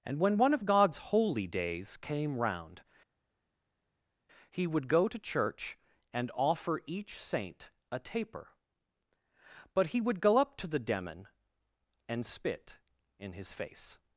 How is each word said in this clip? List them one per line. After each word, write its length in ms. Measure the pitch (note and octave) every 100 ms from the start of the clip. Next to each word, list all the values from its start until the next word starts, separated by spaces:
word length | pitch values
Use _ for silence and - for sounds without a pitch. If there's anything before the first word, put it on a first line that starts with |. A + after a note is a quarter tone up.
And 160 | - D3
when 180 | F#3+ G#3
one 160 | C4
of 120 | C#4+
God's 340 | G3+ G3+ G3 -
holy 480 | - G#3+ A3 A#2 F#2
days 500 | F#2 F2 E2+ G2 -
came 400 | - D3 D3+ C3
round, 440 | A#2 F2 E2 F#2 _ _ _ _ _ _ _ _ _ _ _ _ _ _ _ - _
he 160 | - F3
would 200 | D#3 C3
go 200 | D#3+ G#3
to 100 | A3+
church 600 | - D3 G#2 - - - _ _ _
and 180 | B2 A#2+
offer 480 | - C#3 E3+ - D#3 -
each 320 | F#3 G#3 -
saint 520 | - D3 F#2+ - - _ _
a 80 | B2
taper; 520 | - A#3 A3 - - _ _ _ _ _ _ _ _ _ - - -
but 140 | - E3+
he 140 | A#3+
would 200 | A#3 F#3+
go 160 | G#3 A3+
up 200 | C#4 -
to 100 | F3
the 120 | D3+
Demon 500 | A#2 G2+ F2+ D#2+ G2 _ _ _ _ _ _ _ -
and 160 | A#2
spit 520 | A#2 - C#3+ F2 - - _ _ _ _
in 140 | G2+
his 200 | F2 F#2
face. 460 | - G2+ - - - _